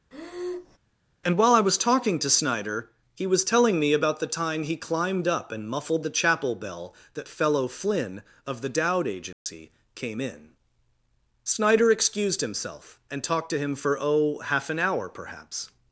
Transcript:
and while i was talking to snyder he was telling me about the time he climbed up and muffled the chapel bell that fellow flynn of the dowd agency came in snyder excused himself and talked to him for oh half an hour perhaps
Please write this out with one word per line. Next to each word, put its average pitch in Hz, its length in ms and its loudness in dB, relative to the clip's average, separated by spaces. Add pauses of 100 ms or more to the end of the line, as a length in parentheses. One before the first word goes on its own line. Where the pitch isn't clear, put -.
(1200)
and 175 140 2
while 240 160 6
i 226 60 8
was 190 180 2
talking 233 400 2
to 139 120 -2
snyder 113 600 0 (260)
he 190 100 -4
was 185 180 2
telling 233 340 4
me 147 140 4
about 156 260 2
the 156 80 -2
time 160 380 -4
he 160 100 -4
climbed 170 540 -2
up 160 240 -2
and 107 180 -8
muffled 151 320 -2
the 151 80 -4
chapel 156 460 0
bell 90 360 -10 (200)
that - 160 -10
fellow 147 400 2
flynn 123 520 -4 (240)
of 127 160 -6
the 131 80 -4
dowd 160 380 0
agency 90 640 -10 (240)
came 110 260 -8
in 82 300 -8 (960)
snyder 220 460 4
excused 208 500 0
himself 98 560 -8 (140)
and 139 120 -6
talked 160 280 -2
to 156 80 0
him 143 160 -2
for 139 260 0
oh 151 380 2
half 139 320 -2
an 156 80 -2
hour 165 300 0
perhaps - 600 -12 (220)